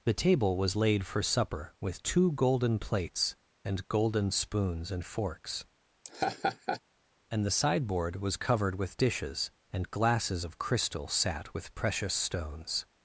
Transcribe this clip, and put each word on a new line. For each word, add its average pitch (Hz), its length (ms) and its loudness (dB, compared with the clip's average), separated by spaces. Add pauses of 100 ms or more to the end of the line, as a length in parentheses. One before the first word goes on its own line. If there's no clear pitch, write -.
The 113 100 2
table 110 440 4
was 95 180 0
laid 107 300 4
for - 160 -2
supper - 600 -2
with 95 200 -4
two 180 300 4
golden 127 460 2
plates, - 580 -2 (300)
and 98 240 -2
golden 107 420 2
spoons 87 580 -2
and 90 140 -4
forks, - 640 -6 (1600)
and 107 160 0
the 101 40 2
sideboard 101 680 0
was 98 200 -2
covered 101 420 2
with 98 200 -4
dishes 107 520 -2 (220)
and 92 180 -2
glasses 107 540 2
of 82 160 -10
crystal - 480 -2
sat - 480 -2
with - 200 -6
precious 101 380 -2
stones. - 760 -4 (180)